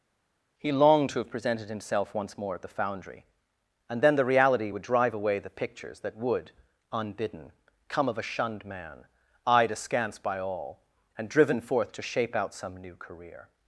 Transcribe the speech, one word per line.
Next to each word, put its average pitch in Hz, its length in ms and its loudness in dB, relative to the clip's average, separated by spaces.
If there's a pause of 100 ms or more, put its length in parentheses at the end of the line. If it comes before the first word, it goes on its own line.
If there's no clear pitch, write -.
(580)
He 147 140 -2
longed 143 380 8
to - 80 -2
have 113 100 -4
presented 117 400 -2
himself 104 460 -2
once 104 240 -4
more 98 160 -4
at 85 80 -10
the - 60 -14
foundry; 98 580 -6 (640)
and 117 100 -2
then 147 140 6
the 139 100 4
reality 127 460 4
would 98 160 -8
drive 123 280 2
away 104 280 0
the 95 100 -12
pictures - 520 -10
that 104 140 -8
would 110 360 -2 (400)
(unbidden) 104 600 -6 (360)
come 143 200 0
of 113 120 -2
a - 80 -8
shunned 110 360 -4
man, 85 420 -14 (420)
eyed 117 240 6
askance 110 480 -4
by 98 180 -4
all, 90 460 -8 (340)
and 113 100 -6
driven 131 320 4
forth 113 340 -2
to - 120 -10
shape 120 300 -2
out 101 180 -4
some 92 220 -12
new 92 180 -16
career. 85 540 -18 (200)